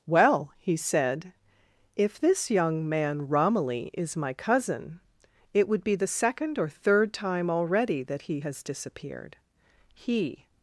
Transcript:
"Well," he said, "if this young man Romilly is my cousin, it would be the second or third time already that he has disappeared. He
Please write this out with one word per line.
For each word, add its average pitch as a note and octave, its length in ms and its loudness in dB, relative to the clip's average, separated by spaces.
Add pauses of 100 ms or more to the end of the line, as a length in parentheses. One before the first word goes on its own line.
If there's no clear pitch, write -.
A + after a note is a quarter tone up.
"Well," E3 500 4
he E3+ 200 0
said, D#3 540 0 (640)
"if G#3 240 0
this F#4 300 2
young D#3+ 400 2
man D3 380 -2
Romilly D3 680 0
is E3+ 240 -6
my C#3 160 -4
cousin, F#3 680 -2 (540)
it G3+ 140 4
would G#3 160 -2
be G#3+ 100 0
the F#3+ 140 -2
second C#4 500 -2
or E3 120 -2
third G#3+ 440 2
time F3+ 380 -2
already E3+ 520 0
that C#3+ 200 -8
he D3+ 160 -4
has C#3+ 260 -8
disappeared. - 720 -10 (580)
He - 540 -2 (160)